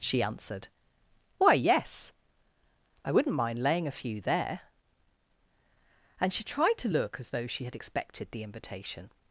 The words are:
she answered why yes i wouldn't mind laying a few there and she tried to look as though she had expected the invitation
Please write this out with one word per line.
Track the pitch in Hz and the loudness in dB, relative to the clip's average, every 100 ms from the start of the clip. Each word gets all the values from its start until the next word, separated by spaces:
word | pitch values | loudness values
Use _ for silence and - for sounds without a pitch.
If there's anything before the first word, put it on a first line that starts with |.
she | - 127 | 0 0
answered | 104 - - 101 - _ _ _ _ _ _ _ | 0 -4 -8 -8 -10 _ _ _ _ _ _ _
why | 381 | 6
yes | 160 143 285 - - - _ _ _ _ _ _ _ _ _ | 6 6 2 2 0 0 _ _ _ _ _ _ _ _ _
i | - | 2
wouldn't | 165 302 | 2 2
mind | 151 117 117 | 0 -2 0
laying | 131 170 156 | 0 0 -2
a | |
few | - 123 107 | -6 -6 -4
there | 101 170 - 190 - _ _ _ _ _ _ _ _ _ _ _ _ _ _ - | -2 0 -2 -6 -10 _ _ _ _ _ _ _ _ _ _ _ _ _ _ -2
and | 190 | 0
she | - | 2
tried | - - 349 466 | -2 2 2 4
to | 226 | 2
look | 156 107 - | 2 0 -4
as | 123 | -6
though | 123 120 | -4 -4
she | - 123 | -4 -6
had | |
expected | 113 - - - - 101 | -6 -4 -4 -6 -10 -8
the | 113 | -8
invitation | 107 95 - 95 - - 92 _ _ | -8 -10 -8 -8 -8 -10 -14 _ _